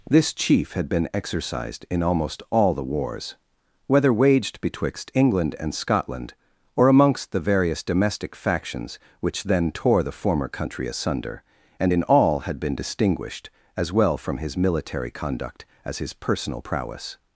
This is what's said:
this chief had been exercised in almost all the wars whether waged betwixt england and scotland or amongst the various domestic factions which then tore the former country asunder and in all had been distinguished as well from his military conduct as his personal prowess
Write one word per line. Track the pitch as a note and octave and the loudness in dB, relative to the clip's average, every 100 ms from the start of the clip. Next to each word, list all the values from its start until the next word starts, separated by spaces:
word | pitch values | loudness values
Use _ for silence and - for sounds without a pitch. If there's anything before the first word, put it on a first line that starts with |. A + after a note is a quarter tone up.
| - | 4
this | D#3 D#3 | 4 4
chief | - - C3 - | -4 2 2 2
had | F#2 D2 | -4 -2
been | F2 D#2+ | 0 0
exercised | G2+ - E2+ - B1+ A1+ A1+ - | -2 -4 -6 -4 -8 -8 -12 -4
in | F2 | 0
almost | E2+ F2 D2+ - - | 2 2 0 -6 -2
all | A2+ G2+ | 2 4
the | C#2 | 2
wars | C2 D2 B1+ A1 - - _ _ _ _ - | -2 -4 -4 -6 -12 -14 _ _ _ _ 2
whether | C#3 C3+ | 4 4
waged | A2 C#3 C3+ G#2 - | 4 6 4 2 -4
betwixt | F2 - C#2+ - - | -6 -2 -4 -4 -4
england | C3 C3+ F#2+ D#2+ - | 2 4 4 0 -2
and | D#2 | -6
scotland | - - G#2 - B1+ A#1+ - _ _ _ | -6 -2 -2 0 -8 -10 -14 _ _ _
or | - B2+ | 2 6
amongst | C3+ C#3+ B2+ - | 8 6 2 -4
the | G2 | -2
various | D#2+ G2 F2 D#2 | 2 2 2 -2
domestic | - F2+ G#2 - - | 0 2 2 -2 -10
factions | - - E2+ - B1+ A1+ - _ _ | -4 -2 -2 -4 -10 -10 -14 _ _
which | F2+ - | -4 -4
then | F#2+ F#2 E2 | 0 2 2
tore | - C3 G#2 | 0 2 2
the | C#2 | 0
former | - G#2 D#2 C2 | -2 0 0 -2
country | - D2 - A#1+ | -6 -8 -6 -6
asunder | - - C2+ A1+ A1+ _ _ _ _ | -4 -4 -4 -6 -12 _ _ _ _
and | F#2 | 2
in | F2 | 2
all | - C#3+ F#2+ D2 | 4 4 4 0
had | D#2+ C#2+ | -4 -4
been | D2+ | -4
distinguished | C2+ - - G2+ E2 A1 - - _ _ - | -4 -6 0 0 0 -4 -12 -18 _ _ -6
as | E2+ | 0
well | G2 G2 C#2+ | 2 2 0
from | - C2+ | -4 -4
his | D2+ D2+ | -4 0
military | F#2 D#2+ - D2 B1 | 0 0 -4 -6 -6
conduct | - D2+ B1 B1+ - - _ | -6 -6 -4 -6 -12 -20 _
as | - - | -10 -8
his | C#2+ | -8
personal | - - G#2 - B1 | -6 -4 -4 -4 -8
prowess | - D2 A#1 A1+ - - _ | -6 -6 -6 -10 -14 -18 _